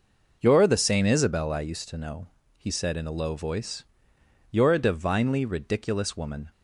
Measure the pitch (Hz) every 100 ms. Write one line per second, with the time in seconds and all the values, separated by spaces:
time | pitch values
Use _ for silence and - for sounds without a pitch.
0 | _ _ _ _ 120 147 202 113 - 101
1 | 98 147 123 80 78 76 76 82 - 82
2 | 78 76 90 _ _ _ 101 - 87 82
3 | 80 80 80 78 80 87 - - - _
4 | _ _ _ _ _ 104 135 165 117 80
5 | 87 98 127 135 123 85 71 107 - 101
6 | 101 - 76 73 73 _